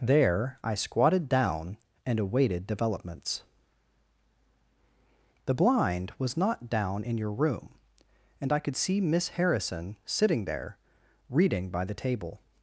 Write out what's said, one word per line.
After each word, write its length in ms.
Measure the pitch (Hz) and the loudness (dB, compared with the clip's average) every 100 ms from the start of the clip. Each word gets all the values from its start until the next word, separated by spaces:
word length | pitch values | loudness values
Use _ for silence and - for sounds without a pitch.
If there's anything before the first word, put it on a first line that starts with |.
There 560 | 120 147 110 90 131 - | 4 4 4 2 -2 -4
I 100 | 113 | -6
squatted 560 | 104 - 110 139 185 139 | -4 -2 2 4 4 2
down 480 | 131 107 80 82 107 _ _ - | 2 2 0 -6 -10 _ _ -2
and 120 | 113 | 0
awaited 460 | 98 123 127 90 | 0 2 2 0
developments. 800 | 98 104 113 92 85 82 - - - _ _ _ _ _ _ _ _ _ _ _ _ _ _ _ _ _ _ _ | -2 -2 0 -2 -8 -10 -8 -10 -12 _ _ _ _ _ _ _ _ _ _ _ _ _ _ _ _ _ _ _
"The 80 | - | -4
blind 580 | 127 196 262 113 90 92 - | 2 4 4 2 0 -6 -4
was 180 | 131 | -4
not 340 | - 202 - 117 | 0 -2 -2 -2
down 340 | 113 95 101 | 0 0 -2
in 160 | 113 117 | -2 -2
your 160 | 107 | -2
room, 420 | 104 151 113 - - _ _ _ _ _ _ | 0 -2 -2 -8 -20 _ _ _ _ _ _
and 120 | 135 | -2
I 80 | 147 | 0
could 160 | - 131 | 0 -2
see 240 | - 196 | 0 2
Miss 280 | 175 170 - | 2 2 0
Harrison 680 | - 180 117 - 85 87 107 | 0 2 2 -2 -6 -6 -10
sitting 400 | - - 214 135 | -8 0 2 2
there 320 | 90 71 69 - _ _ _ _ _ | -2 -4 -8 -14 _ _ _ _ _
reading 400 | 123 190 98 92 | 2 4 2 -2
by 140 | 90 | -2
the 120 | 92 | -4
table. 440 | 104 131 120 85 - _ _ | -4 -4 -4 -6 -12 _ _